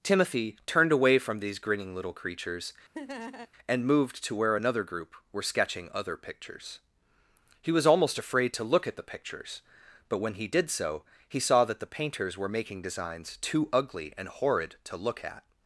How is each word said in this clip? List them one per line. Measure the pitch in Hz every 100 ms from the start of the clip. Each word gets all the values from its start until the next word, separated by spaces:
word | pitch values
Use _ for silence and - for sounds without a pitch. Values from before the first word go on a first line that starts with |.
Timothy | - 196 185 127 110 -
turned | - 165 165
away | 147 131 131
from | - 107
these | 101 101
grinning | 107 104 95
little | 92 92
creatures, | - 90 87 87 87 - - - - 277 269 233 262 233 _ -
and | 127 123
moved | 147 131 -
to | - 107
where | 110
another | 107 117 113
group | 90 87 82 - _
were | 101
sketching | - - 98 90 87
other | 101 98 80
pictures. | - - - - - - _ _ _ _ _ _ _ _
He | -
was | 165 151
almost | 175 151 -
afraid | - 127 123
to | -
look | 113 175 -
at | -
the |
pictures, | - - - - - - _ - - - _
but | 98
when | 110
he | 101 107
did | 170 160
so, | - 80 76 _ _ _
he | 139
saw | - 127
that | 117 107
the | -
painters | - 151 - 95 90
were | 98
making | 113 110 95
designs | 90 - 85 82 82 -
too | - 156 151
ugly | 131 135 90 73 -
and | 95
horrid | - 139 104 80 -
to | - 90
look | 110 -
at. | - - _ _